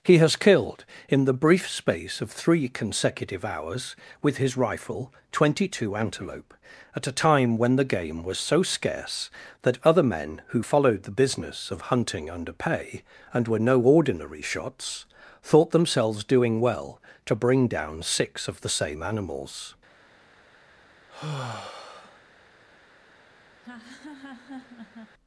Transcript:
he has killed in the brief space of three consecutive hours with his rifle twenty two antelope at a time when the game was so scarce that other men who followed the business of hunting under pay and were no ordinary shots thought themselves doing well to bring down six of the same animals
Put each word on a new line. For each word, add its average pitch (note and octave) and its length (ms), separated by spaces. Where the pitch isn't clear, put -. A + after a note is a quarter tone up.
he F3 140
has D#3+ 180
killed D#3 480
in C3+ 160
the C3 160
brief F3 280
space - 520
of A2 100
three E3 360
consecutive G#2 800
hours F2 500
with D3 140
his B2+ 200
rifle A2+ 560
twenty D3+ 360
two G#2 280
antelope F2+ 600
at C#3 100
a C3+ 60
time C3 440
when A#2+ 200
the C#3 100
game E2 380
was F#2 160
so E3 240
scarce - 640
that - 240
other E3 160
men D#2+ 460
who A#2 160
followed A#2+ 440
the G2+ 140
business B2 540
of F2+ 180
hunting G#2+ 400
under E2+ 240
pay - 480
and A#2+ 160
were A2 120
no B2 200
ordinary G#2+ 600
shots - 640
thought D#3+ 300
themselves A2+ 540
doing A#2+ 340
well D#2 400
to - 100
bring B2 320
down D#2 360
six - 480
of F#2+ 100
the - 100
same D#2 320
animals E2 720